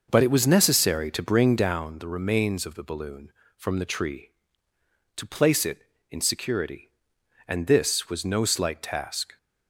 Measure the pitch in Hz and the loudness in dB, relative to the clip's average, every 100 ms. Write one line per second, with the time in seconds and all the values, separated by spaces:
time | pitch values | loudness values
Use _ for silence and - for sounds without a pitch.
0 | _ 117 123 135 131 190 175 139 95 80 | _ 4 6 4 4 4 4 2 2 0
1 | 78 - 90 110 127 113 98 85 78 80 | -2 -6 2 4 6 4 2 0 -6 -10
2 | 85 90 95 110 107 95 85 78 80 78 | -8 -4 0 0 0 -2 -6 -10 -10 -8
3 | 76 69 76 _ _ _ - 92 90 - | -8 -12 -18 _ _ _ -4 -2 -4 -4
4 | 80 67 - _ _ _ _ _ _ _ | -6 -6 -16 _ _ _ _ _ _ _
5 | _ - - - 151 147 82 69 _ _ | _ -16 -14 2 2 4 -2 -6 _ _
6 | _ 82 - - - 113 73 71 _ _ | _ -4 -4 -4 -4 -4 -4 -10 _ _
7 | _ _ _ _ - 90 85 135 - - | _ _ _ _ -6 -4 4 2 4 -4
8 | - 85 95 104 110 - 85 78 - 80 | -4 -6 -2 0 0 0 -2 -4 -8 -8
9 | 71 - - - _ _ | -6 -10 -10 -14 _ _